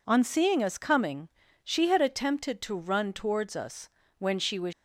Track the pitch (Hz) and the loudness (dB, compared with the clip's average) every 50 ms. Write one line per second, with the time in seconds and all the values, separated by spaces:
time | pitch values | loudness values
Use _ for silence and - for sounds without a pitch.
0 | _ - 226 247 240 - - 320 339 392 392 285 214 185 - - - - 311 277 | _ 4 4 4 4 4 2 2 4 4 4 2 0 0 -2 -6 0 2 2 2
1 | 214 151 139 143 156 - _ _ _ _ _ _ _ - - 320 330 339 370 359 | 2 0 -4 -8 -12 -14 _ _ _ _ _ _ _ -4 0 2 4 4 4 4
2 | 294 262 262 - 247 277 285 285 - 277 240 196 - - 208 180 165 180 190 202 | 4 2 0 -2 -2 -2 -2 -2 -2 -6 -6 -6 -6 -6 -6 -6 -2 0 0 0
3 | 208 196 190 - - 214 208 214 214 196 - 160 110 117 - - - _ _ _ | 0 -2 -6 -4 -4 -2 -2 -2 -4 -4 -6 -8 -8 -8 -12 -16 -18 _ _ _
4 | _ _ _ _ 190 190 196 185 - - 214 190 175 180 175 _ | _ _ _ _ -2 -2 0 0 -2 -2 -2 -2 -4 -6 -6 _